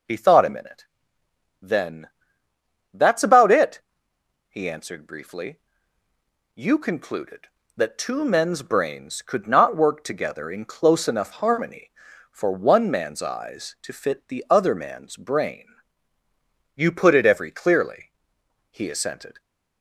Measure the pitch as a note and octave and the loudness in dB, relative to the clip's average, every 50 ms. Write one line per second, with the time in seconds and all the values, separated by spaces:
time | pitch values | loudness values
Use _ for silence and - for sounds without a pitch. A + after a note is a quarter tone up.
0 | _ - A#2 A2 - F#3+ F3 C#3+ F#2 D2 C#2 A#1 - - - _ - _ _ _ | _ -8 -10 0 4 6 6 6 6 4 -4 -10 -16 -18 -20 _ -20 _ _ _
1 | _ _ _ _ _ _ _ _ _ _ _ _ - F#2 G#2+ G2+ F2+ E2+ D#2+ D#2+ | _ _ _ _ _ _ _ _ _ _ _ _ -4 -2 -2 -2 -2 -4 -10 -16
2 | D#2 - _ _ _ _ _ _ _ _ _ _ _ _ _ _ _ _ - F#2+ | -20 -20 _ _ _ _ _ _ _ _ _ _ _ _ _ _ _ _ -2 2
3 | C3+ F#3+ A#3 - - G#3+ C4 B3 A#3 F#3 G#3+ D#4 - - - - _ _ _ _ | 2 2 2 2 4 6 8 6 8 6 4 4 2 0 -4 -20 _ _ _ _
4 | _ _ _ _ _ _ _ _ _ _ _ G#2+ F#2 F2 D#2+ D#2 - - - D#2+ | _ _ _ _ _ _ _ _ _ _ _ -8 -8 -8 -8 -10 -12 -14 -16 -16
5 | D2+ _ E2+ D2+ C#2+ - - F2 F2 A#2+ D#3+ _ _ _ _ _ _ _ _ _ | -16 _ -16 -16 -16 -14 -14 -12 -12 -12 -14 _ _ _ _ _ _ _ _ _
6 | _ _ _ _ _ _ _ _ _ _ _ A2 A#2+ G3 D4 D4+ D#4 - F3 C3 | _ _ _ _ _ _ _ _ _ _ _ -8 -2 -2 -2 -2 -2 -6 -6 -6
7 | - - A2+ F2 C#2 - - - - _ _ _ _ _ _ - A2+ A2 - - | -8 -8 -8 -8 -8 -10 -18 -20 -20 _ _ _ _ _ _ -4 -4 -4 -2 -10
8 | - - B3+ C#4+ D#4 C4+ F#3+ D#3+ D#3+ F3 F3 C#3+ B2+ - A2 G2 F2 D2+ C#2+ C#2 | -8 -6 -4 -4 -2 0 0 0 0 0 -4 -8 -4 -2 0 0 0 -2 -8 -14
9 | C#2 D2+ - - - - - A#2 G2 G#2+ B2 D3+ A3 C4 A3 D#3 D#3 D3+ D3 - | -16 -18 -18 -18 -12 -8 -8 -8 -4 2 4 4 4 4 2 0 0 0 0 -4
10 | _ - A2 F2 F#2 D#2 D2 - D2 D#2+ F#2 G#2+ A2+ - - - - D#3 E3 D#3+ | _ -14 -8 -6 -6 -6 -6 -8 -10 -10 -10 -12 -12 -16 -10 2 2 2 2 2
11 | - - A#2+ G#2+ G2 - - - G#3 A3+ A#3 A3+ - - - - - _ _ _ | 0 -4 -4 -4 -6 -6 -8 -4 -2 -2 -2 -2 -4 -12 -12 -20 -20 _ _ _
12 | - - - - - _ _ - - G2 F#2 F#2 F#2+ B2 F3+ A#3 A#3 G3 C3 F#2 | -20 -20 -20 -20 -20 _ _ -4 -4 -4 -4 0 2 4 4 4 4 0 -4 -4
13 | D#2+ D2 D2 - F2 C#2+ B1+ A#1 A#1 A#1+ C2 C#2 - - - _ - - C3 - | -4 -8 -10 -8 -8 -8 -8 -8 -10 -14 -14 -14 -16 -18 -18 _ -18 -16 -16 -6
14 | - C#3 C#3 - _ _ C3 B2 - _ E3+ G#3 F#3+ E3 A2 E2+ D2 C2+ C2 B1 | -6 -6 -6 -6 _ _ -12 -12 0 _ 2 2 4 2 -2 -4 -6 -12 -14 -16
15 | C#2 - - - E2+ - C3+ D3+ C3 E2+ B1 - _ _ _ _ _ _ _ _ | -18 -20 -20 -20 -10 -4 -4 -2 -2 -4 -8 -14 _ _ _ _ _ _ _ _
16 | _ _ _ _ _ _ _ _ _ _ _ _ _ _ _ C3+ D3+ E3+ F3 - | _ _ _ _ _ _ _ _ _ _ _ _ _ _ _ -2 -2 -2 -2 4
17 | F#3+ F3+ D3 C3+ A2 A2 G2+ - F2+ D#2 _ - - F3 F3 C#3+ F2+ A#1+ G1+ - | 4 6 6 8 6 6 4 4 -2 -14 _ -4 0 2 2 2 0 -4 -8 -18
18 | - _ _ _ _ _ _ _ _ _ _ _ _ _ _ - G#2+ E2 C#2+ - | -20 _ _ _ _ _ _ _ _ _ _ _ _ _ _ -10 -10 -8 -8 -8
19 | - F2+ C#2 - - - - - _ _ _ _ _ _ _ _ | -8 -8 -10 -10 -18 -20 -20 -20 _ _ _ _ _ _ _ _